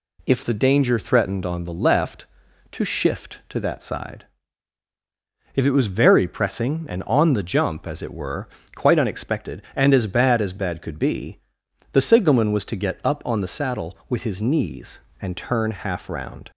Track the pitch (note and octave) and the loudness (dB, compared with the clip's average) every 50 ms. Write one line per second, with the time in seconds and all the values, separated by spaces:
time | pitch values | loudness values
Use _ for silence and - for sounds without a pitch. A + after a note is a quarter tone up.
0 | _ _ _ _ - - B2+ - - - A#2 G#2+ C3 C3 C#3 C#3+ C#3 A#2+ B2 A2+ | _ _ _ _ 0 0 0 2 2 -4 0 2 2 4 4 4 2 2 0 -2
1 | - - C3 A#2+ G2+ F2+ G2 F#2+ F2+ F2+ F2 F2 E2+ E2+ E2 F2 A2 D#3+ C3+ F2+ | 0 2 2 2 2 2 -2 -2 -2 -2 -4 -4 -4 -6 -6 0 2 2 2 2
2 | E2 D#2 - - - _ _ _ _ _ _ _ _ _ - - G#3+ - - - | 0 -2 -8 -18 -20 _ _ _ _ _ _ _ _ _ -6 -6 -4 -4 -4 0
3 | - G#3+ - - - - - - _ _ - A#2 - F2+ - - - - D#2 C#2+ | 0 0 0 0 -10 -18 -20 -20 _ _ -6 -4 -2 -2 -4 -6 -8 -8 -6 -6
4 | D2 - - G#2+ - _ _ _ _ _ _ _ _ _ _ _ _ _ _ _ | -6 -10 -12 -16 -18 _ _ _ _ _ _ _ _ _ _ _ _ _ _ _
5 | _ _ _ _ _ _ _ _ _ _ _ C3+ B2 C#3 B2+ C#3+ B2 G2+ F#2 G#2+ | _ _ _ _ _ _ _ _ _ _ _ 0 2 4 4 2 2 2 0 4
6 | A#2+ F3 G3+ - F#2+ E2+ - - G#2 G2 - - A#2 C3 D#3 D#3+ D#3+ - F2+ F#2 | 4 6 6 6 4 0 -2 -4 -2 -2 -2 -2 -2 -2 -2 -4 -6 -6 -6 -6
7 | - - A2 C#3 E3 E3+ C3+ G#2 F2 F2 - D3 D#3+ G2+ D#2+ D#2+ - F2 D#2 - | -2 0 2 4 4 4 2 2 0 0 0 0 0 0 -4 -6 -8 -8 -8 -6
8 | E2 C2 C#2 D#2+ D2+ C2+ C#2+ F2+ A2 - - - _ _ - - - C#3 E3+ D#3+ | -8 -8 -8 -6 -6 -4 -6 -6 -8 -10 -16 -20 _ _ -20 2 4 4 4 4
9 | C3 A2 - - - - A2 G#2 - - C#2+ F#2+ - - - C#3+ C3+ C#3+ C3+ B2+ | 2 -2 -4 -6 -6 -6 -6 -6 -6 -10 -10 -10 -12 -10 -2 2 4 4 4 4
10 | A2+ G2+ F#2+ A#2+ C3 C3 B2 G#2+ G#2 F#2 F#2 G2 G2+ F2+ E2+ E2 - F2+ D#2 D2+ | 2 0 0 2 2 4 2 2 0 -4 -2 -4 -4 -4 -4 -6 -8 -10 -4 -2
11 | A#2+ D3+ B2 C2 B1+ D#2+ G2+ _ _ _ _ _ _ _ _ _ _ _ - C3+ | -2 -2 -2 -4 -6 -10 -12 _ _ _ _ _ _ _ _ _ _ _ 2 2
12 | - - A#3 B3 G3 D#3+ C3+ A#2+ A2 G#2+ G#2 G#2 - - A2 F#2 G2+ F#2+ F#2 _ | 6 6 6 6 6 4 4 4 4 2 2 0 -2 -4 -6 -4 -2 -4 -4 _
13 | - B2 D#3 - - C3 A#2 G#2+ F#2+ F2+ - - D3 C3 B2 A2 E2+ E2 - _ | -2 -2 -2 -2 -4 -2 -2 -2 -2 -2 -2 -2 -2 -2 -4 -4 -6 -8 -10 _
14 | _ _ B2+ G#2 - A#2 F#2+ F#2 G#2+ B2 D#3 D#3+ G#2+ D2+ C2+ B1+ A#1 - - - | _ _ -4 -2 -2 -4 -4 -2 0 0 2 0 0 -2 -6 -10 -10 -12 -14 -14
15 | _ _ _ _ G#2+ F#2 F2 - - - B2 A#2 A2 A2 G#2 - - G2+ F2+ F2 | _ _ _ _ -8 -6 -6 -8 -4 -2 -2 0 0 -2 -4 -4 -4 -4 -4 -4
16 | - - F2 C#2+ B1+ - - - - - _ | -6 -8 -8 -8 -8 -10 -12 -16 -18 -18 _